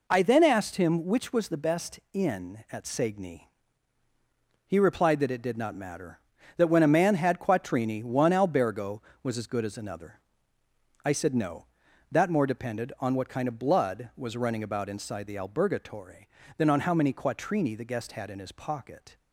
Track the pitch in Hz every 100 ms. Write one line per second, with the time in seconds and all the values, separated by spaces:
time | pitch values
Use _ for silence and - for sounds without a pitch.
0 | _ 185 190 269 330 226 - - 170 170
1 | 170 247 - 240 202 151 160 170 - -
2 | _ 196 180 107 90 104 - 117 - -
3 | 117 104 92 82 _ _ _ _ _ _
4 | _ _ _ _ _ _ _ 196 190 -
5 | 170 151 135 127 123 113 107 98 95 85
6 | 87 - _ _ - - 170 165 151 160
7 | 190 190 175 175 - 185 - 139 110 107
8 | 120 123 160 185 196 143 117 104 101 104
9 | _ _ 135 120 110 120 110 110 104 82
10 | 80 _ _ _ _ _ _ _ _ _
11 | 147 147 156 123 92 85 _ _ _ _
12 | _ 151 180 156 135 123 123 107 127 -
13 | 127 131 127 131 127 113 127 180 101 98
14 | 120 - 123 117 120 113 107 104 98 101
15 | - 104 104 101 95 104 196 - - 107
16 | 90 - _ _ - - 156 143 175 170
17 | 143 - 139 117 - 214 143 107 117 120
18 | - - 101 98 95 - - 151 - 80
19 | - _ _